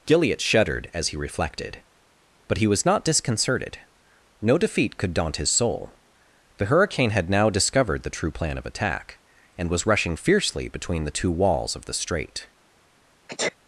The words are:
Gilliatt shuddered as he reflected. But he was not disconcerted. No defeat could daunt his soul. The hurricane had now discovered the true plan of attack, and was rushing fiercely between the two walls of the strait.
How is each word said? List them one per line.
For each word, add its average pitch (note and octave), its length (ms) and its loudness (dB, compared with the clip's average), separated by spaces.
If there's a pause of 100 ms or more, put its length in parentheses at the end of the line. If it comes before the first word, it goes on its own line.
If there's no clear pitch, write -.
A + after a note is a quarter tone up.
Gilliatt D3 360 4
shuddered E2 520 2
as D#2+ 160 -2
he - 80 -6
reflected. - 640 -6 (680)
But G#2 100 0
he G#2+ 100 2
was G2+ 180 2
not F#3+ 200 2
disconcerted. - 760 -2 (640)
No A#2+ 160 4
defeat F3 400 0
could F2+ 160 -2
daunt D#2+ 240 -2
his D2+ 140 -2
soul. - 420 0 (640)
The G2+ 80 0
hurricane C#3 460 2
had F#2 180 0
now G2+ 200 4
discovered F#2+ 540 2
the D2 60 -6
true D#2 220 -4
plan C#2+ 260 -4
of B1+ 80 -10
attack, - 540 -6 (380)
and F2 120 -4
was F2 160 0
rushing G2+ 300 2
fiercely E2 540 0
between D#2+ 380 -4
the D2 60 -4
two - 200 0
walls E2 440 2
of - 100 -12
the - 80 -8
strait. - 560 -6 (1200)